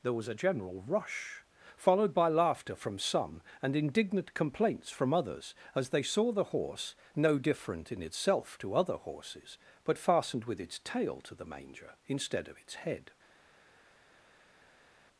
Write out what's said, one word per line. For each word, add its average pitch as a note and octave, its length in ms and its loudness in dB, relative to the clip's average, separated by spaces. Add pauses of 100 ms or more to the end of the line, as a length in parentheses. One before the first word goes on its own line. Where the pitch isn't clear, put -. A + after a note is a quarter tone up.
There B2 100 0
was A2+ 140 -2
a A2+ 80 -4
general G2 460 -2
rush, - 640 -4 (320)
followed G3 360 6
by E3+ 140 6
laughter D#3+ 480 2
from G2+ 220 -4
some, E2 460 -2 (180)
and C3+ 140 0
indignant F3+ 580 2
complaints E3 560 0
from C3 240 2
others, G#2+ 400 -2 (220)
as C3+ 140 0
they D3 140 2
saw A3+ 280 2
the G3+ 140 0
horse, D2 500 -4 (200)
no D3+ 220 6
different A#2 540 -2
in F2 100 -6
itself - 580 -2
to G2+ 140 -6
other D3 220 2
horses, - 600 -12 (260)
but D#3+ 140 0
fastened C#3 480 2
with - 140 -4
its - 200 -10
tail - 420 -4
to - 140 -16
the E2+ 100 -12
manger C#2 600 -14
instead A#2+ 420 -2
of - 100 -16
its - 180 -16
head. - 380 -8 (2000)